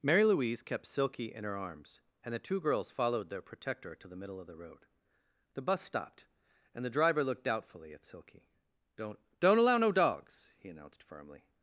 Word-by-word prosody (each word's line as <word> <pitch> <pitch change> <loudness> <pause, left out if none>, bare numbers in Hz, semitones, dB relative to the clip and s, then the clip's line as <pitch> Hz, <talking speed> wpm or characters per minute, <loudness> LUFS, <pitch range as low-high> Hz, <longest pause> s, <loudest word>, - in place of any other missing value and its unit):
Mary 170 +10 +6
Louise 125 - +2
kept - - -6
Silky 130 -4 -3
in 110 - -12
her 105 -1 -5
arms, 90 -7 -11 0.2
and 120 - -8
the 115 - -3
two 195 +9 -3
girls 155 -5 0
followed 120 -7 -1
their - - -8
protector - - -9
to - - -20
the 90 - -16
middle 95 0 -11
of 90 - -15
the 85 - -16
road. 85 0 -18 0.7
The - - -8
bus - - 0
stopped, - - -8 0.5
and 120 - -9
the 125 - -3
driver 150 +3 +3
looked 130 -1 -4
doubtfully 80 -8 -5
at - - -20
Silky. - - -20 0.5
"Don't 105 -1 -10 0.2
Don't 190 +5 +8
allow 240 +1 +7
no 225 -2 +4
dogs," 185 -3 0
he 95 - -17
announced 75 -4 -19
firmly. 75 -1 -19
115 Hz, 195 wpm, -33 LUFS, 95-155 Hz, 0.7 s, Don't